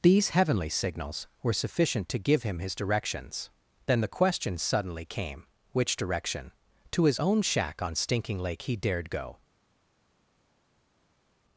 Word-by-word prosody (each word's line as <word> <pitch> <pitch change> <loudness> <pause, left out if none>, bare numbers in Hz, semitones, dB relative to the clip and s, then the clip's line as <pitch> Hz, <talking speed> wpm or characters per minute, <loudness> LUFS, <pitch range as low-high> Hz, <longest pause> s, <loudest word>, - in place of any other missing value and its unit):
These 195 +4 +8
heavenly 110 - +3
signals 75 +1 -3 0.2
were 115 -3 +2
sufficient 120 - +1
to - - 0
give 135 +7 +3
him 105 -7 -3
his 95 +2 -4
directions. 105 +1 -2 0.3
Then 125 -3 +4
the 110 - +1
question 185 - +1
suddenly 85 -2 -1
came, - - -7 0.3
which - - +3
direction? - - -3 0.4
To 170 - +3
his 145 -5 +5
own 205 +7 +3
shack 105 - 0
on 85 -2 -4
Stinking 115 -5 0
Lake 90 -2 -4
he 125 - -2
dared 85 -3 -2
go. - - -6
105 Hz, 140 wpm, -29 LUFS, 90-150 Hz, 0.4 s, These